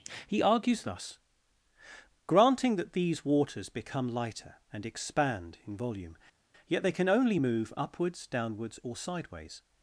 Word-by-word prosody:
He 210 - 0
argues 235 +2 +4
thus: - - -9 1.1
Granting 255 -3 +6
that 175 - -5
these 175 -5 0
waters 145 -9 +1
become 125 +2 -5
lighter 120 -3 -6 0.2
and 105 -1 -9
expand 115 - -2
in 105 -1 -9
volume, 95 -9 -7 0.5
yet - - 0
they 190 -2 +2
can 180 +3 +1
only 215 -2 +5
move 115 -7 0
upwards, 175 +5 -4
downwards, 115 -3 -5
or 120 -2 -8
sideways. 120 - -9
135 Hz, 135 wpm, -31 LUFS, 110-180 Hz, 1.1 s, Granting